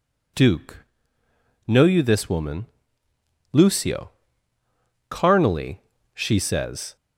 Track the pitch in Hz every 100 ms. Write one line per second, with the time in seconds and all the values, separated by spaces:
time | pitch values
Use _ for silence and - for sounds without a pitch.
0 | _ _ _ - 131 78 - - _ _
1 | _ _ _ _ _ _ - 113 165 180
2 | 123 107 - 85 73 80 113 _ _ _
3 | _ _ _ _ _ 131 190 - 85 62
4 | - _ _ _ _ _ _ _ _ _
5 | _ - 175 196 131 80 65 92 _ _
6 | _ - - 101 - 80 62 64 - _
7 | _